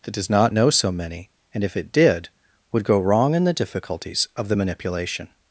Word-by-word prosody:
That - - -11
does 100 -3 -4
not 105 +2 +4
know 110 +7 +4
so 95 - +4
many, 85 +2 -9 0.2
and 105 - -4
if 95 -3 -4
it - - -6
did, - - +4 0.4
would 115 -3 -1
go 105 -1 +4
wrong 110 - +3
in 175 +1 +2
the 175 - +2
difficulties 165 - -3
of 100 - -6
the 105 - +1
manipulation. 90 -2 -4
100 Hz, 205 wpm, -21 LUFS, 90-115 Hz, 0.4 s, not